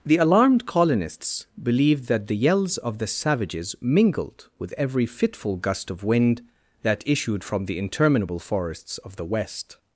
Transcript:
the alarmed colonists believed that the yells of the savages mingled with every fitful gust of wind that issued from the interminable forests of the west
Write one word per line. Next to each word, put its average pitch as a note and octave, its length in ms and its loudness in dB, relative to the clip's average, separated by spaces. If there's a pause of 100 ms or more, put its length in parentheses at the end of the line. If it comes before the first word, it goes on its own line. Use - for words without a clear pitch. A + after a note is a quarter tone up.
the D3+ 140 4
alarmed A#3 480 4
colonists C#3 800 0 (160)
believed C3 460 2
that A2 200 0
the A2 80 0
yells F3+ 420 2
of A#2 200 -6
the A2 100 -4
savages G2+ 760 -4
mingled D3+ 640 0 (100)
with F2+ 200 -8
every C3 280 0
fitful A2+ 520 -4
gust F#2+ 340 -4
of F#2 120 -8
wind A#2+ 380 2 (400)
that G#2+ 240 -2
issued A#2 380 -2
from G2 220 -4
the F2+ 120 -4
interminable G2 640 0
forests F2 600 -6
of F#2+ 160 -16
the F2 100 -8
west - 520 -6 (180)